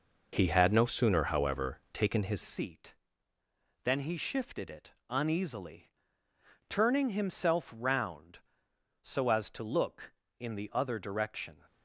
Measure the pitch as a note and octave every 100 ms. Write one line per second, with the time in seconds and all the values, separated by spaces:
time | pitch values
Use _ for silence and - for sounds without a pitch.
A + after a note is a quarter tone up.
0 | _ _ _ - F2+ F2 F2+ G#2+ A#2+ -
1 | A#2 F2 D2 D2+ C#2+ C2+ C2 - _ -
2 | G#2 A2 G#2 G#2 - - G#2+ E2 - _
3 | _ _ _ _ _ _ _ _ - C3+
4 | C#3 F3 - C4+ B3 - F2+ D#2 - _
5 | _ B2+ D#3 E3 F3+ A#2 E2+ E2+ _ _
6 | _ _ _ _ - _ _ - A3+ C#4
7 | C4+ G3+ G3+ - F3 E3 - A2+ B2 C3+
8 | G#2 D2+ E2 - _ _ _ _ _ _
9 | - - B2+ A2 G#2 - G#2+ D#3 G#2+ -
10 | - _ _ _ A#2+ G#2 G#2+ A#2+ C3+ A2
11 | G2+ G2+ G#2+ - - D#2 _ _